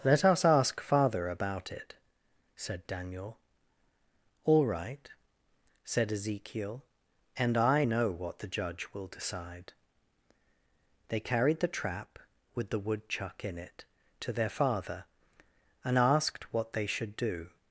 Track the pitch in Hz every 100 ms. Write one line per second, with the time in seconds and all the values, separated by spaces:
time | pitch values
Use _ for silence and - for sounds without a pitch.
0 | 131 147 190 175 170 151 127 - - 143
1 | 135 95 87 87 98 95 - - - -
2 | _ _ _ _ _ - - 90 - 92
3 | 90 92 101 - _ _ _ _ _ _
4 | _ _ _ _ - 156 131 85 92 139
5 | - - _ _ _ _ _ _ - -
6 | 107 104 104 104 - 113 101 127 _ _
7 | _ _ _ - 123 117 120 147 131 113
8 | 113 85 87 - 95 - 90 87 - 104
9 | 95 - - 95 87 87 90 _ _ _
10 | _ _ _ _ _ _ _ _ _ _
11 | _ 110 - 120 131 160 170 - 98 90
12 | 110 - - _ _ - 110 107 101 107
13 | _ - 95 - 104 85 85 - - _
14 | _ _ - 110 107 - 139 104 - 90
15 | - _ _ _ _ _ _ _ 127 127
16 | 123 151 - - - 117 110 110 104 -
17 | 107 101 120 85 87 _ _